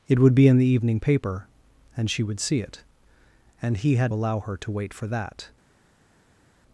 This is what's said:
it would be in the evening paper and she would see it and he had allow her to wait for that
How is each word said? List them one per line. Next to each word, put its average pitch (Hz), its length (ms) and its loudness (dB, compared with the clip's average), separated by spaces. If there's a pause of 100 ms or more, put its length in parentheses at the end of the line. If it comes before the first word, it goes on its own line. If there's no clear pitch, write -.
it 131 120 2
would 131 140 6
be 135 140 6
in 127 100 6
the 127 80 4
evening 117 340 0
paper 101 480 -2 (480)
and 110 140 -2
she - 140 -4
would 104 160 -6
see 139 220 -4
it - 220 -14 (760)
and 117 160 -2
he 131 200 0
had 120 160 -2
allow 110 300 -4
her 101 160 -10
to - 140 -12
wait 101 240 -8
for 113 140 -12
that 107 420 -10 (1200)